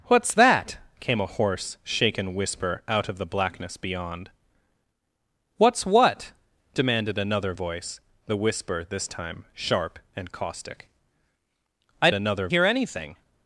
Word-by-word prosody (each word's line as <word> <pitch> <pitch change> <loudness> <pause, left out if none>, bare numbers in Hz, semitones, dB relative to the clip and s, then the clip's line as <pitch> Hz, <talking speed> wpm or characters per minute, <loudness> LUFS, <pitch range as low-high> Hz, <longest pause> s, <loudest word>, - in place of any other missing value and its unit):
"What's 245 -1 +4
that?" 245 +3 +6 0.2
came 120 -5 0
a 95 -1 -5
hoarse, 95 -3 -2
shaken 100 -5 0
whisper 95 -2 -3
out 110 -2 0
of 110 -4 -7
the 95 - -6
blackness 90 -1 -4
beyond. 90 -1 -8 1.3
"What's 240 +2 +5
what?" 225 +6 +4 0.4
demanded 115 -6 0
another 100 -2 -2
voice 85 0 -7 0.3
the 105 -1 -2
whisper 105 -5 -2
this 95 +1 -5
time - - -10
sharp - - -2 0.2
and - - -10
caustic. - - -10 1.1
"I - - +9
another 100 -1 -2
hear 175 0 +4
anything!" 235 +5 -1
100 Hz, 125 wpm, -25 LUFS, 95-125 Hz, 1.3 s, I